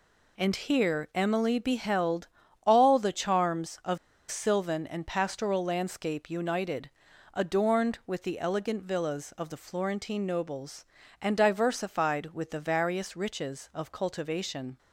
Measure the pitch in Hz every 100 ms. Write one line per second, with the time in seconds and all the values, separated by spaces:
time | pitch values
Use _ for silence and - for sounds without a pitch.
0 | _ _ _ - 190 190 - 277 190 156
1 | 156 185 196 220 226 240 240 240 214 196
2 | 170 170 - _ _ _ - 226 269 269
3 | 202 - - 185 175 165 165 - - 180
4 | _ _ - - 220 208 175 160 160 165
5 | 160 196 190 - 214 190 180 175 185 -
6 | 160 151 - 170 170 175 185 135 127 _
7 | _ - - - 180 190 214 226 233 226
8 | - 180 185 - 170 202 202 220 190 185
9 | 160 143 - - 160 156 - 180 190 202
10 | - 208 190 175 165 135 139 - - _
11 | - - 202 214 214 196 240 - 202 -
12 | 156 147 156 160 160 156 151 160 170 185
13 | 190 175 208 - 143 135 - 156 156 -
14 | 185 175 156 165 190 139 127 127 _